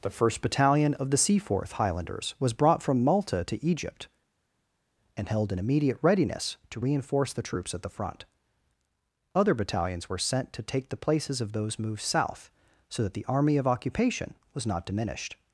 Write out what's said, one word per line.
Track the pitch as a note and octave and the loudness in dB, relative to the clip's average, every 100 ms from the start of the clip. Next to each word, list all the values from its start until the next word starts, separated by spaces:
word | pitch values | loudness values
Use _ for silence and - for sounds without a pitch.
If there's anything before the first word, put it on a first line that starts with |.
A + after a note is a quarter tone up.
The | G2+ | -6
First | - A#2 - | 2 2 2
Battalion | B2 - C#3 D3 D3 | -2 4 6 6 4
of | C#3+ C3+ | 2 2
the | C#3 | 2
Seaforth | - G3+ - G2 - | 4 2 2 -2 -2
Highlanders | - G#2 E2+ F#2+ G2 - - | 0 0 0 -4 -6 -8 -2
was | C3 | -2
brought | A2+ D3+ D#3+ | 4 4 4
from | - B2+ | 2 2
Malta | B2+ G3 G3 F2+ | 4 2 2 -2
to | E2+ F2 D#3+ | -2 -2 0
Egypt, | E3 - _ - _ _ _ _ _ _ _ _ _ _ - | -2 -4 _ -18 _ _ _ _ _ _ _ _ _ _ -10
and | G2 | -2
held | G#2+ G#2 | 0 0
in | F2+ | -2
immediate | G#2 D3 C#3+ A#2 | 0 2 2 4
readiness | D#3 G3 A#2 - - - _ | 4 4 2 -2 -8 -10 _
to | A2+ | -4
reinforce | B2 C#3+ B2+ C#3+ C#3 | 0 -2 0 -2 0
the | - | -4
troops | - F2+ - | -6 -6 -6
at | F2 | -8
the | G2+ | -10
front. | - F#2+ - - _ _ _ _ _ _ _ _ _ _ F3+ | -6 -8 -8 -20 _ _ _ _ _ _ _ _ _ _ 2
Other | G#3 | 2
battalions | C#3 - G2 F2 F2 - | 2 0 0 -2 -4 -6
were | F2+ | -6
sent | - C3 - | -2 -2 -4
to | - | -10
take | A2+ - - | -4 -6 -4
the | - | -6
places | - D#3 - B2+ | 0 0 -2 -6
of | G#2+ | -4
those | A2 G#2+ - | -4 -6 -4
moved | A2 G#2+ | -6 -4
south, | - E3 - - - _ _ _ _ | -2 0 -2 -6 -20 _ _ _ _
so | - | -4
that | G2+ | -2
the | - | -4
Army | A2+ C3+ D3 D3 | -2 2 2 2
of | C3 | 2
Occupation | B2 C3 B2+ B3 - - - _ | 0 -2 0 0 0 -10 -12 _
was | C#3+ | -6
not | A2 F2 - | -2 -2 -2
diminished. | G2 A2 - - - _ | -4 -4 -6 -10 -14 _